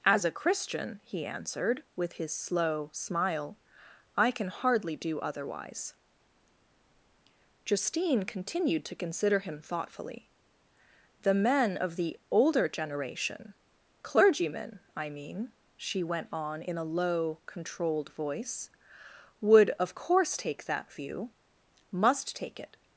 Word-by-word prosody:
"As 200 -1 +6
a 170 - +3
Christian," 370 - -1
he - - -5
answered, 255 +6 -2
with 175 -1 -3
his 155 -1 -4
slow 160 -4 -1
smile, 170 +1 -2 0.6
"I 250 - +6
can 230 -6 -4
hardly 210 -5 +1
do 160 -1 -3
otherwise." - - -6 1.7
Justine 250 - +2
continued 285 - -1
to - - -7
consider 195 +4 +2
him 155 -6 -9
thoughtfully. 170 +1 -7 0.9
"The 195 -1 +4
men 230 0 +4
of 180 -2 -3
the 170 -2 -2
older 290 -1 +6
generation 155 - -4 0.5
clergymen, 205 - +4 0.2
I 150 -1 -4
mean," 180 - -8 0.2
she 190 -3 -2
went 170 -1 -3
on 155 0 -4
in 175 0 -5
a 165 -1 -4
low 165 -1 0
controlled 160 -3 -4
voice, 155 - -5 0.7
"would 215 0 +10
of 180 0 -2
course 360 -1 +3
take - - -5
that - - -3
view - - -8 0.6
must 240 +9 +3
take - - -8
it. - - -14
180 Hz, 120 wpm, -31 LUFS, 160-230 Hz, 1.7 s, would